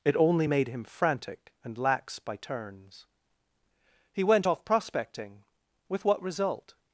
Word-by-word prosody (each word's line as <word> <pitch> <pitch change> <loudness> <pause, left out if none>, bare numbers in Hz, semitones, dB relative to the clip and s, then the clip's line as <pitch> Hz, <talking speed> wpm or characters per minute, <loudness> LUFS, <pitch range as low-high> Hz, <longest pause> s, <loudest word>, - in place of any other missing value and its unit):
It 145 - +3
only 160 -1 +5
made 140 -4 +2
him 115 -1 -8
frantic - - -2
and 115 -1 -11
lax 130 +1 0
by - - -8
turns. 100 -5 -11 1.1
He 195 - -1
went 210 -1 +5
off 175 -3 +1
prospecting, 105 - -2 0.5
with 195 +1 -4
what 205 0 +4
result? 185 +1 -4
145 Hz, 140 wpm, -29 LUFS, 115-185 Hz, 1.1 s, only